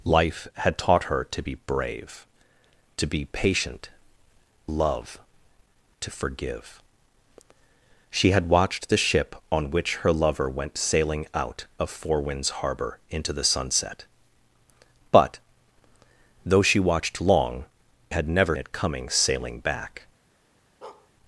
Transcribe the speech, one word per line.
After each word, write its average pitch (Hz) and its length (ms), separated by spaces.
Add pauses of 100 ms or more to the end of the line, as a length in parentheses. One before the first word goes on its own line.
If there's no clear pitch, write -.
Life 82 440 (100)
had - 220
taught 87 260
her 67 240
to - 140
be 67 160 (100)
brave, 62 580 (680)
to - 120
be 73 180
patient, - 640 (760)
love, 76 540 (800)
to - 100
forgive. 65 720 (1300)
She - 220
had 90 180
watched 87 400
the 107 80
ship - 380 (160)
on 78 180
which 82 280
her - 140
lover 78 380
went 69 300
sailing 78 560
out 64 300 (140)
of 78 120
Four 78 300
Winds 71 280
Harbour 65 480 (140)
into 80 200
the 71 120
sunset. - 640 (1040)
But, 71 260 (1040)
though 95 200
she - 160
watched 85 420
long, 65 440 (440)
had 78 180
never 82 280
it - 160
coming 67 380
sailing 62 480
back. - 480 (1200)